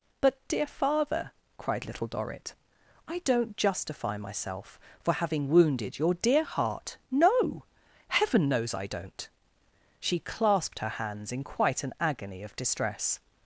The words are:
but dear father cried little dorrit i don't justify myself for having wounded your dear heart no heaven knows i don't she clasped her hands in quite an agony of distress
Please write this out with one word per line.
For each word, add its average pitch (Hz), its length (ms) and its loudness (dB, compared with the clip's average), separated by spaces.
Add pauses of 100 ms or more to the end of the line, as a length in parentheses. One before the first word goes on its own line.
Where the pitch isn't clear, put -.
(180)
but 269 160 4 (120)
dear 202 180 0
father - 640 -2 (280)
cried 110 260 -2
little 117 220 -6
dorrit - 480 -6 (520)
i 349 120 -6
don't 240 360 2
justify 143 640 -2
myself 101 640 -8 (200)
for 165 140 0
having 151 340 -2
wounded 139 520 4
your 170 160 2
dear 269 280 2
heart - 540 -4 (140)
no 370 540 4 (420)
heaven 190 420 4
knows 117 240 0
i 98 140 -4
don't 92 400 -10 (720)
she - 180 -2
clasped 202 600 0
her 110 100 -2
hands 104 420 -6
in 127 120 -4
quite - 400 0
an 135 160 -6
agony 101 420 -4
of 104 140 -10
distress - 640 -4 (260)